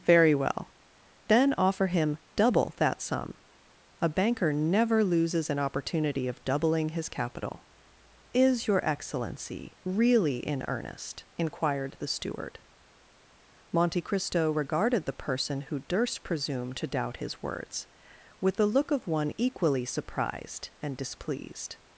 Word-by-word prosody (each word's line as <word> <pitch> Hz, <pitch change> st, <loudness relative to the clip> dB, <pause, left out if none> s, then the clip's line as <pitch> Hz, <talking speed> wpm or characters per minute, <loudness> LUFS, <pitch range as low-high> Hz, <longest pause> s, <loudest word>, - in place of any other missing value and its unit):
"Very 165 Hz, -2 st, +8 dB
well. 140 Hz, -1 st, -1 dB, 0.5 s
Then 255 Hz, +5 st, +7 dB
offer 190 Hz, +1 st, +3 dB
him 155 Hz, -5 st, +1 dB, 0.2 s
double 230 Hz, +4 st, +4 dB
that -, -, +2 dB
sum; -, -, -4 dB, 0.7 s
a 165 Hz, -, +3 dB
banker 190 Hz, +1 st, +2 dB
never 210 Hz, +10 st, +3 dB
loses 165 Hz, -3 st, +2 dB
an 145 Hz, -2 st, -1 dB
opportunity 140 Hz, 0 st, -1 dB
of 125 Hz, -, -6 dB
doubling 155 Hz, +3 st, +1 dB
his 165 Hz, 0 st, -4 dB
capital." -, -, -6 dB, 0.7 s
"Is 255 Hz, -1 st, +5 dB
your 200 Hz, -5 st, +3 dB
excellency 145 Hz, -5 st, -4 dB
really 195 Hz, -, +4 dB
in 140 Hz, 0 st, -3 dB
earnest?" -, -, -7 dB
inquired 145 Hz, -4 st, -1 dB
the -, -, -5 dB
steward. -, -, -5 dB, 1.1 s
Monte 170 Hz, +1 st, +2 dB
Cristo 175 Hz, -4 st, +1 dB
regarded 155 Hz, -, +1 dB
the 135 Hz, -, -3 dB
person 135 Hz, +1 st, -2 dB
who 145 Hz, 0 st, -5 dB
durst 190 Hz, -, -1 dB
presume 140 Hz, -6 st, -3 dB
to 130 Hz, -, -4 dB
doubt -, -, -3 dB
his -, -, -7 dB
words -, -, -6 dB, 0.5 s
with 190 Hz, 0 st, +2 dB
the 210 Hz, 0 st, +4 dB
look 275 Hz, +8 st, +2 dB
of 260 Hz, -10 st, -1 dB
one 150 Hz, -2 st, 0 dB
equally 165 Hz, -, +1 dB
surprised 125 Hz, -, -4 dB
and 145 Hz, -3 st, -5 dB
displeased. 135 Hz, -, -7 dB
160 Hz, 130 wpm, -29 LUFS, 145-195 Hz, 1.1 s, Very